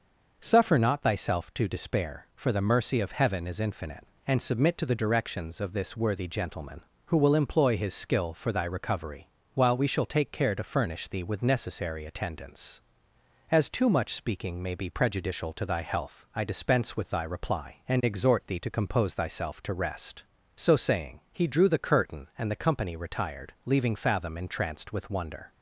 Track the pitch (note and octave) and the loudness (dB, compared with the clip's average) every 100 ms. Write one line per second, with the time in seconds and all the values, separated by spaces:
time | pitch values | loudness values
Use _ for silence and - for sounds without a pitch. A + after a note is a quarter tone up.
0 | _ _ _ _ - A#3 - D3+ A2+ C#3+ | _ _ _ _ 6 6 8 4 4 2
1 | A#2+ G#2 - F2 - - G#2+ F#2 - G#2+ | 2 2 2 0 -2 -2 -2 -2 -2 -2
2 | D#2+ C#2 - - C3 G2+ G2+ A#2+ - B2+ | -2 -8 -18 -4 -2 0 2 2 2 0
3 | G2 - B2+ F#2+ E2+ F2 A2 - D#2+ D2 | -2 0 0 0 -4 -2 -4 -4 -10 -10
4 | - _ - C3 - A#2 D3+ - B2 A#2+ | -18 _ -2 -2 0 2 2 0 -2 0
5 | G#2+ A2+ - - D#2+ - G2 G2+ F2+ A2 | 2 0 0 -6 -8 -6 -4 -4 -4 -2
6 | A2 G2 F2+ - F2 F2 C#2+ D2 - _ | -2 0 -4 -4 -4 -6 -10 -14 -18 _
7 | - E3 C#3+ D3+ D3 E3 C3+ G#2+ G2 - | 0 4 6 4 4 4 4 2 0 -2
8 | - A2+ E2+ E2 B2 F#2 F2 F2 - F#2+ | 0 0 0 -4 -2 -2 -2 -4 -2 -4
9 | D#2+ C#2+ - _ _ - B2 B2 C#3 - | -4 -12 -16 _ _ 2 2 4 0 0
10 | A#2 D#3 C#3+ - C3 G2 - C#3+ G2 E2 | 0 0 -2 0 0 0 -2 0 0 -4
11 | - F#2+ F2+ G2+ A#2+ C3+ - - F2 D#2+ | -6 -6 -4 0 2 0 -2 -4 -4 -4
12 | D#2 - F2+ D#2+ C#2 - - - _ _ | -8 -6 -6 -6 -12 -8 -10 -10 _ _
13 | _ _ _ _ _ D#3+ D3+ - B3 D#3 | _ _ _ _ _ 4 4 2 4 4
14 | G#2 - - G2 F#2 F2 F#2 F2+ F#2 - | 2 -2 -2 -2 -4 -4 -4 -4 -6 0
15 | B2 F#2+ F2 - E2 - F#2 E2+ E2 F2 | 0 0 -4 -4 -6 -4 -2 -2 -2 -4
16 | - - - A2 G2+ G2 - B2+ A2+ - | -4 -14 -10 -6 -4 -4 2 2 2 -4
17 | G2 F2+ D#2+ F2 - E2+ D2 - - C3 | -4 -4 -4 -6 -2 -4 -4 -16 -2 0
18 | A#2+ F#2+ B2+ A2+ - F2+ A2+ - G2+ B2 | 0 2 4 4 0 -6 -2 -2 2 2
19 | G2 - E2+ - E2 - - F2+ E2 - | 0 -2 -4 -2 -4 -6 -6 -2 -4 -4
20 | - - _ _ _ - - D3+ - G2+ | -8 -10 _ _ _ 0 4 6 6 0
21 | C#2 - _ - E3+ D3+ F#3 D3 - C#3 | -2 -14 _ -4 0 4 4 4 4 4
22 | - D2+ C#2 - A2+ G#2 - C#3+ F#2+ E2 | 4 -6 -12 -6 -4 0 0 0 -2 -4
23 | E2+ - F2 C2+ C2+ - - C#3 A#2+ G#2+ | -6 -4 -4 -6 -16 -14 0 2 2 0
24 | B2 G2+ E2 E2 F2+ - F2 D2+ - G#2 | 0 0 -2 -6 -6 -2 -4 -4 -6 -6
25 | - G2 D#2+ - - _ | -4 -4 -4 -10 -14 _